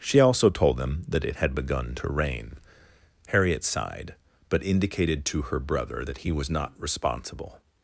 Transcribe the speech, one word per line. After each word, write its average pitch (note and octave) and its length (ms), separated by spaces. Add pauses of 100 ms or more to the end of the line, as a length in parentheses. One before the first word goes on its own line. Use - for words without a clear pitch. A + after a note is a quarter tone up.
She - 160
also B2+ 300
told C#2 280
them C#2 300
that - 160
it C#2+ 120
had D2+ 180
begun C2 420
to - 140
rain. C2 480 (720)
Harriet F#2 360
sighed, - 520 (340)
but E2 140
indicated E2+ 640
to D2+ 180
her C2+ 160
brother B1+ 440
that B1 160
he F2 120
was C#2+ 180
not D2+ 280
responsible. - 840 (240)